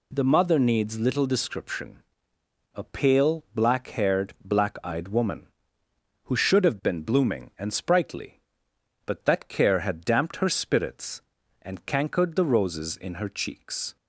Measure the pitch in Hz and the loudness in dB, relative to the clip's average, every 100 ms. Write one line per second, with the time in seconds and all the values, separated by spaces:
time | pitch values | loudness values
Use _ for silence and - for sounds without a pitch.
0 | _ 135 131 156 175 156 123 113 107 110 | _ 0 4 4 4 4 4 2 0 0
1 | 120 143 131 127 - - - - 110 104 | 0 0 0 -2 -4 -8 -8 -10 -10 -14
2 | _ _ _ _ _ _ _ - - - | _ _ _ _ _ _ _ -14 -12 0
3 | 139 135 147 160 _ 113 113 127 - - | 4 4 4 0 _ 0 2 2 -2 -2
4 | 101 95 101 - 98 104 104 - 90 82 | 2 2 -2 -10 -2 0 0 -4 -8 -6
5 | 92 110 113 78 78 _ _ _ _ _ | -2 -2 0 -4 -12 _ _ _ _ _
6 | _ _ - 127 - 196 175 104 101 85 | _ _ -4 -2 4 4 4 0 -2 -2
7 | 78 131 123 69 60 - 104 - - 180 | 0 2 2 -2 -10 -8 -6 -6 2 2
8 | - - 50 _ _ _ _ _ _ _ | 2 -10 -12 _ _ _ _ _ _ _
9 | - - - 165 - - 113 95 92 82 | -6 -2 0 0 -4 2 2 2 0 -4
10 | 85 117 160 - 185 - - 127 76 - | 0 0 0 -2 -2 -2 0 -2 -2 -8
11 | - - _ _ _ _ 92 98 - 139 | -14 -14 _ _ _ _ -14 -12 -4 -2
12 | 147 - 175 160 165 117 95 82 80 87 | -2 -2 0 0 2 2 0 -4 -8 -8
13 | 92 87 101 - - - - - - _ | -10 -8 -8 -6 -8 -10 -12 -10 -10 _